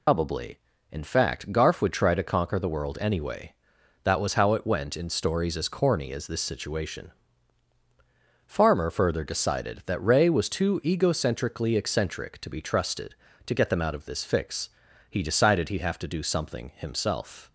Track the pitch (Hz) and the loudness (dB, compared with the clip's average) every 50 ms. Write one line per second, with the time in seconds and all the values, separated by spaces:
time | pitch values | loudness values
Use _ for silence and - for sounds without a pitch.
0 | _ 151 135 82 78 69 71 62 60 - - _ _ _ _ _ _ _ - 78 | _ 4 2 2 2 -2 -4 -6 -6 -10 -14 _ _ _ _ _ _ _ -10 -10
1 | 76 - - 127 123 78 62 - - 95 101 117 123 156 175 - - 92 - - | -10 2 2 4 4 4 0 -4 -8 -2 2 4 4 4 4 2 0 -2 0 2
2 | - 90 85 85 87 - - 90 87 - 107 95 90 87 78 76 73 71 69 - | 4 4 4 2 0 0 0 0 0 0 -2 -2 -2 -2 -2 -2 -4 -4 -4 -2
3 | 104 107 107 85 73 65 57 - - - _ _ _ _ _ _ _ _ _ _ | -2 0 0 0 -2 -4 -8 -8 -12 -16 _ _ _ _ _ _ _ _ _ _
4 | _ 98 95 82 101 98 - 113 101 101 110 - - 107 107 76 73 73 - 80 | _ 2 2 2 0 0 2 4 4 4 4 2 2 0 0 0 -2 -6 -6 -6
5 | 87 82 - - - 82 80 85 85 85 80 80 78 - - - 143 139 117 80 | -6 -6 -6 -2 0 0 0 2 0 0 -2 -4 -6 -6 -4 0 2 2 2 0
6 | 69 64 65 73 - - 82 - - - 78 71 - 73 76 78 80 - - - | -2 -6 -8 -8 -6 -6 -6 -6 -4 -6 -8 -8 -8 -6 -4 -4 -4 -6 -8 -12
7 | - - _ _ _ _ _ _ _ _ _ _ _ _ _ _ _ _ _ _ | -14 -16 _ _ _ _ _ _ _ _ _ _ _ _ _ _ _ _ _ _
8 | _ _ _ _ _ _ _ _ _ _ - - 208 226 190 101 82 82 - - | _ _ _ _ _ _ _ _ _ _ 2 4 6 6 6 4 2 0 2 2
9 | 98 87 78 80 76 - - - - - 71 64 60 58 58 - - - 92 - | 2 2 2 0 -4 -4 -6 -2 -2 0 -2 -2 -4 -8 -10 -10 -6 -6 -6 -2
10 | 87 104 123 135 165 175 165 117 101 - - - 190 202 202 - - 151 185 180 | 2 4 6 6 6 6 4 2 0 0 -2 0 0 0 0 0 0 -2 0 2
11 | 185 180 160 - - 127 113 - 123 120 - - 117 113 117 104 101 - - 117 | 2 2 2 2 0 -2 0 0 -2 -4 -2 -2 0 2 2 2 0 0 0 0
12 | 101 87 - - 62 - - - - - - 76 - - - 98 - - - - | 0 0 -2 -8 -10 -10 -12 -14 -12 -10 -10 -8 -4 0 0 0 0 0 -6 -8
13 | - - - _ _ _ _ _ _ - 123 117 113 - 101 87 82 78 73 73 | -8 -12 -14 _ _ _ _ _ _ -4 0 0 2 2 2 0 0 -2 -4 -6
14 | - - 65 - - - - 98 - - - - - - _ _ _ _ _ - | -8 -8 -10 -10 -2 0 0 0 0 -4 -8 -10 -10 -10 _ _ _ _ _ -20
15 | _ _ - 104 82 - - - 117 107 104 90 82 - 101 90 - 85 80 - | _ _ -4 -2 -2 0 2 4 4 4 4 4 0 -2 -4 -4 -2 -4 -4 -4
16 | - 78 85 80 76 - - 80 78 - - 58 58 - _ - - 73 60 - | -6 -6 -6 -6 -4 -2 -2 -2 -4 -4 -8 -12 -12 -14 _ -10 -10 -8 -6 -4
17 | - 110 87 57 - - - - - _ | -2 -2 -4 -4 -8 -12 -16 -20 -20 _